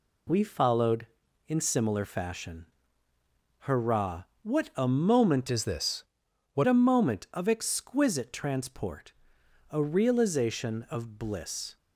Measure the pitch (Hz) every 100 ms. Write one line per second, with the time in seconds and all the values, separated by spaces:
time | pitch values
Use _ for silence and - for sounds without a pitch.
0 | _ _ - 185 208 - 127 117 117 113
1 | 113 _ _ _ _ 156 - 135 110 104
2 | 98 - 90 90 - 82 85 _ _ _
3 | _ _ _ _ _ _ - 127 117 110
4 | 98 85 - _ 214 294 302 - 127 131
5 | 180 247 214 135 127 120 107 78 - -
6 | _ _ _ _ _ - 247 247 247 254
7 | 175 101 - - 185 226 - - - 262
8 | 285 151 113 - 143 131 131 - 98 73
9 | - _ _ _ _ _ _ 151 147 175
10 | 233 240 220 151 117 - 117 110 117 117
11 | 117 107 113 98 - - - - _